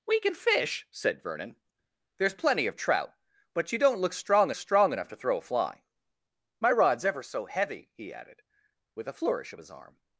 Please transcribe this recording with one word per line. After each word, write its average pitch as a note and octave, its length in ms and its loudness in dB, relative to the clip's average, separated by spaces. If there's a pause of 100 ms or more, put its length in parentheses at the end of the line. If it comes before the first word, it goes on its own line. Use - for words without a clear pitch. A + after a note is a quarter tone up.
'We A4 120 2
can G4+ 160 -2
fish,' - 560 0
said D#2+ 300 -2
Vernon; E2 340 -8 (600)
'there's G3 160 0
plenty G3+ 340 0
of F#2 80 -4
trout; G2+ 380 0 (400)
but E3 180 -4
you A3+ 80 -4
don't B3 220 4
look F3+ 120 0
strong G3+ 420 4
strong G3 380 4
enough F#2+ 160 -4
to G#2+ 60 -12
throw A2+ 240 0
a - 20 -4
fly. F2 420 -4 (800)
My A#3 100 2
rod's D3+ 340 4
ever D#3+ 180 -2
so A2 240 -6
heavy,' D3+ 480 -6
he F#2+ 180 -12
added, - 280 -18 (540)
with A2 140 -8
a C3+ 40 -10
flourish B2 400 -4
of F2+ 60 -16
his E2 140 -20
arm. - 300 -20 (180)